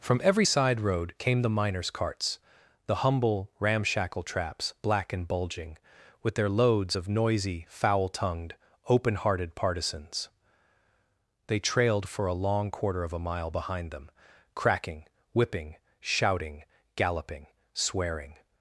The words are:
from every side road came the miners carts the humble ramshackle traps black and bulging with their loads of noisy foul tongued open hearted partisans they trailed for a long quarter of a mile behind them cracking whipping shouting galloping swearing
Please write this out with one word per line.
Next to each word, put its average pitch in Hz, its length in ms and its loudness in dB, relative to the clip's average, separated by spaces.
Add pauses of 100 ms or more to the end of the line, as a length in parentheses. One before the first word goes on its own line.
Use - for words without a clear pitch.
from 123 220 2
every 196 240 6
side 131 340 2
road 90 380 0
came 123 240 2
the 120 80 2
miners 104 420 0
carts - 480 -4 (480)
the 104 160 0
humble 117 560 2
ramshackle 101 640 0
traps - 580 -4
black 101 300 0
and 90 160 -4
bulging 85 500 -4 (460)
with 113 120 0
their 104 140 2
loads 104 460 4
of 92 160 -4
noisy 104 580 0
foul 101 400 2
tongued 85 460 -4 (340)
open 123 280 4
hearted 92 400 0
partisans 87 720 -4 (1200)
they 107 120 0
trailed 107 480 2
for 101 200 -2
a 90 140 0
long 101 280 0
quarter 92 340 -2
of 82 100 -6
a 85 120 -4
mile 85 240 -4
behind 85 400 -6
them 71 220 -14 (420)
cracking 87 520 0 (280)
whipping 85 440 0 (220)
shouting 82 640 -2 (320)
galloping 85 520 -2 (260)
swearing 82 640 -4 (240)